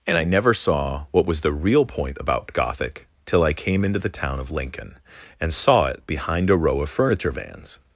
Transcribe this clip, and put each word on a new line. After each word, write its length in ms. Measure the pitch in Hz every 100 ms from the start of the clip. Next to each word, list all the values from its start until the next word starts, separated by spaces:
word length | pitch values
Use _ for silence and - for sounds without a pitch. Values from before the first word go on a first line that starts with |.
| -
And 100 | 85
I 60 |
never 300 | 82 95 120
saw 520 | 113 - 76 69 69 73
what 140 | 87
was 160 | 82 78
the 100 | 78
real 340 | 73 90 143
point 320 | 139 - 69 67
about 340 | - 62 -
Gothic 540 | - 60 - 62 - _ _
till 180 | - 92
I 100 | 78
came 320 | 78 - 95
into 140 | 98 101
the 100 | 104
town 300 | - 69 67
of 120 | 67
Lincoln, 460 | 76 65 - - - _ - - _
and 140 | 82
saw 320 | - - 123
it 200 | 69 - -
behind 420 | 78 - 85 92
a 80 | 92
row 240 | 78 69
of 80 | 73
furniture 420 | - 131 104 71
vans. 480 | 64 50 50 - - _